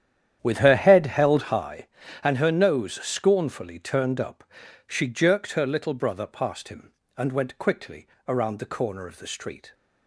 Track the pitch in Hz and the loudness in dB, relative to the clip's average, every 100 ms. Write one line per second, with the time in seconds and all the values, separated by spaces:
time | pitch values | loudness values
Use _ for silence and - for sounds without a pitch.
0 | _ _ _ _ 123 110 139 131 190 190 | _ _ _ _ -2 4 6 6 8 8
1 | 143 - 147 147 - 107 73 78 - _ | 6 2 4 4 0 -4 -4 -14 -20 _
2 | - - 143 131 160 165 196 139 95 - | -20 -4 -2 2 0 4 2 2 -4 -8
3 | - - 196 196 147 - 87 85 - 135 | -8 0 2 2 0 -6 -14 -14 -4 -2
4 | 131 127 90 - _ - - - _ - | 0 -2 -6 -10 _ -20 -20 -20 _ -4
5 | 131 113 170 202 - - 135 147 - 131 | -4 2 2 2 -2 -4 -2 -2 -4 -4
6 | 123 95 107 - 120 - - 78 - _ | -4 -4 -10 -6 -6 -6 -16 -18 -20 _
7 | _ - 131 131 127 - - - - 76 | _ -6 -4 -2 -4 -2 -4 -4 -10 -18
8 | _ _ - 127 110 107 113 - 117 95 | _ _ -4 -2 -2 -4 -10 -4 -4 -6
9 | 90 - - - - - - _ _ _ | -12 -14 -14 -12 -12 -14 -20 _ _ _